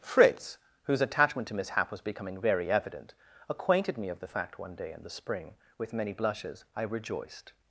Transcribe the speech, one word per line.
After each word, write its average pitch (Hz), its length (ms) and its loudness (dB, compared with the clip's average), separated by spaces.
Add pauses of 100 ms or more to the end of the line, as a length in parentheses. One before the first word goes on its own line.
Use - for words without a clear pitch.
Fritz, - 560 6 (260)
whose 139 160 2
attachment 139 480 2
to - 60 -8
Miss 98 160 -2
Hap - 220 0
was 98 100 -10
becoming 95 400 -8
very 92 300 2
evident, 92 420 -2 (340)
acquainted 180 520 0
me 98 100 -6
of 87 100 -8
the 92 80 -12
fact 90 300 -6
one 92 180 -12
day 85 160 -8
in 80 120 -14
the 85 80 -14
spring, 90 420 -8 (240)
with 113 160 -8
many 107 180 -2
blushes. 104 540 -4 (100)
I 110 60 -4
rejoiced 110 720 -8 (160)